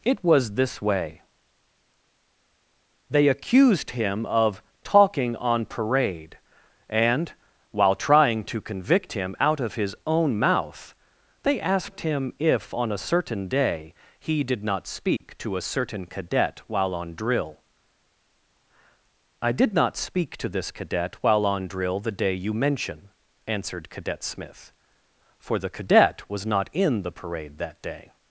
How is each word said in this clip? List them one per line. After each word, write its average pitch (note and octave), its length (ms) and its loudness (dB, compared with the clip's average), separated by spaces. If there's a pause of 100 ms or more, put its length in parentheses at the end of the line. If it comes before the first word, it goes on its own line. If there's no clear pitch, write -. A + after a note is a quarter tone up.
"'It A#3+ 200 0
was C#3 300 4
this B2+ 280 0
way: F#2 400 0 (1900)
They C#3+ 180 4
accused A#3 640 4
him G#2+ 340 -2
of A2 380 2 (200)
talking C#3+ 520 4
on A#2 300 0
parade, A2 720 -2 (520)
and, A#2+ 440 0 (360)
while G2 240 2
trying B2 520 4
to A2 160 -6
convict G#2+ 520 -2
him F#2+ 260 -4
out D3+ 200 0
of A#2+ 160 -4
his G2+ 200 -2 (120)
own D#3 320 0
mouth, A#2+ 560 -2 (480)
they C#4 160 0
asked - 420 -4
him C#3+ 380 -2
"If D3 340 0
on A2+ 180 -2
a G2+ 60 -2
certain A2 500 -2
day F2 460 -2 (260)
he D#3 240 -2
did A#2+ 200 -2
not G2+ 240 -2
speak - 500 -6
to G2+ 180 -4
a F#2 60 -2
certain G#2 460 -6
cadet F#2+ 580 -2
while F#2+ 300 -2
on E2+ 180 -6
drill?" G#2+ 480 -4 (1800)
"I A#2+ 120 2
did G#3 200 2
not D3 240 2
speak - 420 -4
to - 120 -6
this F#2 220 -4
cadet F2 500 -4
while G#2+ 240 4
on G2 220 0
drill F#2 320 -2
the G#2+ 120 -4
day G2 220 0
you F#2+ 220 -4
mention," G#2+ 540 -4 (360)
answered F#2+ 460 -6
Cadet F2 320 -8
Smith, - 500 -14 (640)
"for A2 220 -4
the F2+ 100 -6
cadet G#2+ 580 2
was G2+ 160 -6
not G#2 300 0
in C#3+ 300 0
the F2 80 -4
parade D#2+ 480 -8
that D#2+ 240 -8
day."' D#2 300 -10 (180)